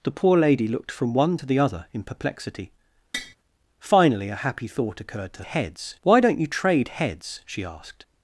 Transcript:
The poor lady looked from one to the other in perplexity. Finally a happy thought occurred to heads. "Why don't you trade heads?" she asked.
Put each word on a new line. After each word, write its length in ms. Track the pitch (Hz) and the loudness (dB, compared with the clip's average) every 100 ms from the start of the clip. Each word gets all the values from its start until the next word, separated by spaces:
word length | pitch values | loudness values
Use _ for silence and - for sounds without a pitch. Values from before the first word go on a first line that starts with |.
The 80 | - | -4
poor 260 | - 190 180 | 0 4 6
lady 300 | 151 131 110 | 6 4 2
looked 240 | 113 - | -4 -8
from 220 | - 123 | -6 -2
one 240 | 123 156 | 2 2
to 100 | 175 | 0
the 140 | 135 135 | 0 2
other 280 | 143 85 - | 2 -2 -10
in 100 | 110 | -10
perplexity. 680 | - - - - - - 92 _ _ _ _ - - _ _ _ _ _ | -10 -8 -8 -8 -12 -12 -16 _ _ _ _ -12 -12 _ _ _ _ _
Finally 480 | - 196 165 104 98 | 4 6 6 4 -4
a 80 | 101 | -6
happy 320 | 135 - 113 | -6 -6 -8
thought 320 | - 110 - | -4 -6 -6
occurred 320 | - 110 95 | -12 -10 -10
to 100 | - | -12
heads. 520 | - 165 92 - - - | -8 -6 -6 -10 -16 -4
"Why 200 | 180 233 | 4 6
don't 180 | 240 220 | 4 0
you 80 | 151 | -4
trade 420 | - 190 165 120 | 0 2 2 0
heads?" 520 | - 143 80 - - | -4 -6 -6 -14 -16
she 180 | - - | -12 -10
asked. 440 | 90 80 - - - _ | -10 -12 -18 -20 -20 _